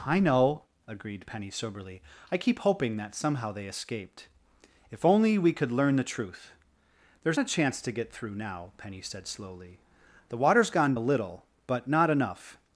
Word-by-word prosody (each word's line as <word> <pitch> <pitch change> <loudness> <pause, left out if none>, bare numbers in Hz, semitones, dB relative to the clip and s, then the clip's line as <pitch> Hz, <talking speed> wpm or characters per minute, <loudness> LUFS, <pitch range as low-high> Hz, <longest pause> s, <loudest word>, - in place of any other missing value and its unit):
"I 160 +7 +3
know," 145 -4 +4 0.2
agreed 100 -3 -12
Penny 105 -3 -10
soberly. 95 -4 -9 0.3
"I 180 - +2
keep 240 +7 0
hoping 140 - +1
that 105 0 -8
somehow 140 -9 -2
they 100 -1 -10
escaped." 100 0 -9 0.6
"If - - -15
only 210 +4 +6
we 170 -3 +5
could 145 -6 -2
learn 140 +2 +3
the 130 - +2
truth." 115 -7 -8 0.7
"There's 165 - +1
a 280 - +2
chance 160 - 0
to 125 - -5
get 115 -1 -6
through 105 -4 -10
now," 95 -4 -9
Penny 95 -2 -14
said 95 0 -10
slowly. 90 -3 -12 0.5
"The 120 - -8
water's 175 - +6
gone 145 -6 +3
a 120 - -2
little, 115 -8 -1 0.2
but 125 -1 -3
not 160 +3 +4
enough." 130 -11 -2
120 Hz, 175 wpm, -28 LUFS, 100-150 Hz, 0.7 s, only